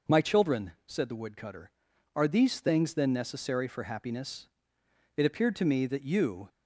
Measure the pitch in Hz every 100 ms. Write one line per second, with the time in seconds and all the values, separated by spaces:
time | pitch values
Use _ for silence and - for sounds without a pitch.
0 | - 156 - 208 185 120 95 - _ -
1 | 123 117 110 104 107 92 90 _ _ _
2 | _ 147 151 196 262 - - 160 160 -
3 | 139 123 120 135 - 127 127 - 110 107
4 | 120 120 139 - - _ _ _ _ _
5 | _ - 147 - 233 196 170 131 131 139
6 | 139 196 139 90 101 _